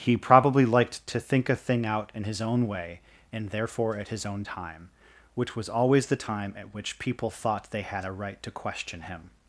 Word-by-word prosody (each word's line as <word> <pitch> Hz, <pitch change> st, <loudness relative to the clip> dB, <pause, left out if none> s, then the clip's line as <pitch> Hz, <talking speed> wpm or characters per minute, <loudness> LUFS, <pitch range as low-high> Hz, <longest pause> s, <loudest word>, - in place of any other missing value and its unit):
He 120 Hz, -1 st, +4 dB
probably 135 Hz, +2 st, +8 dB
liked 120 Hz, 0 st, +3 dB
to 120 Hz, -, -2 dB
think 130 Hz, +2 st, +1 dB
a 135 Hz, -, +4 dB
thing 120 Hz, -1 st, 0 dB
out 110 Hz, 0 st, -2 dB
in 110 Hz, -, -6 dB
his 110 Hz, +1 st, -5 dB
own 120 Hz, +2 st, +1 dB
way 85 Hz, -4 st, -7 dB, 0.3 s
and 110 Hz, -3 st, -7 dB
therefore 110 Hz, 0 st, -2 dB
at 105 Hz, -1 st, -8 dB
his 110 Hz, -2 st, -6 dB
own 100 Hz, 0 st, -6 dB
time, 85 Hz, -4 st, -10 dB, 0.5 s
which 125 Hz, -1 st, -4 dB
was 105 Hz, -6 st, -5 dB
always 125 Hz, +5 st, +4 dB
the 140 Hz, -, +1 dB
time 105 Hz, -5 st, -6 dB
at 100 Hz, 0 st, -15 dB
which 105 Hz, -, -7 dB
people 120 Hz, -3 st, -3 dB
thought 105 Hz, -2 st, -3 dB
they 105 Hz, -2 st, -4 dB
had 95 Hz, 0 st, -6 dB
a 95 Hz, -, -6 dB
right 100 Hz, 0 st, -9 dB
to -, -, -8 dB
question 85 Hz, -, -7 dB
him. 90 Hz, +1 st, -13 dB
110 Hz, 215 wpm, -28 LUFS, 100-120 Hz, 0.5 s, probably